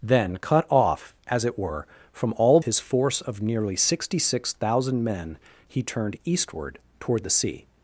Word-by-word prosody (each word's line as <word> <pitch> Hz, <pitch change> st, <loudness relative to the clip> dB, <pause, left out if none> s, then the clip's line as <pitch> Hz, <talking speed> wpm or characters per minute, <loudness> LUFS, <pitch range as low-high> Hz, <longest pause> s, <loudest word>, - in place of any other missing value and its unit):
Then 110 Hz, -6 st, +2 dB
cut 155 Hz, -, +2 dB
off 135 Hz, -2 st, +2 dB
as 120 Hz, -1 st, 0 dB
it 120 Hz, -3 st, -3 dB
were 75 Hz, -7 st, -6 dB, 0.3 s
from 115 Hz, -3 st, -3 dB
all 120 Hz, +8 st, +7 dB
his 115 Hz, -3 st, +2 dB
force 130 Hz, 0 st, 0 dB
of 110 Hz, -5 st, -9 dB
nearly 110 Hz, -3 st, -2 dB
sixty 170 Hz, -, +2 dB
six 130 Hz, -5 st, +1 dB
thousand 120 Hz, +2 st, 0 dB
men, 85 Hz, -8 st, -5 dB, 0.3 s
he 130 Hz, -, -3 dB
turned 110 Hz, -4 st, -5 dB
eastward 175 Hz, +1 st, -3 dB, 0.2 s
toward -, -, -2 dB
the -, -, -8 dB
sea. -, -, +2 dB
120 Hz, 170 wpm, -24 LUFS, 105-130 Hz, 0.3 s, all